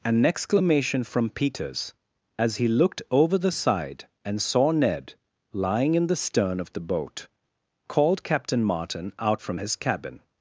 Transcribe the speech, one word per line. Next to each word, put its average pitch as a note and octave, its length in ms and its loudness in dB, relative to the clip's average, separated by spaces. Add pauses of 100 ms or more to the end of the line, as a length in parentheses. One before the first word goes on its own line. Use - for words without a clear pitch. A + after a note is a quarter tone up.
An A#2 220 4
exclamation D#3+ 760 2
from A#2 260 -2
Peters, F#2 640 -4 (460)
as A2+ 160 0
he A#2+ 120 0
looked B2 440 2
over E3 260 4
the F3+ 140 0
side D#2+ 540 -2 (200)
and G#2 160 -2
saw C3+ 300 2
Ned A2 420 0 (400)
lying G#2+ 400 0
in E3+ 140 2
the F3 80 0
stern F#2 440 0
of F2 140 -8
the - 60 -6
boat, E2 480 -4 (600)
called D#3+ 360 2
Captain B2+ 400 0
Martin E2+ 560 -2
out G#2+ 220 0
from F2+ 180 -6
his G#2 180 -4
cabin. C2+ 440 -6 (220)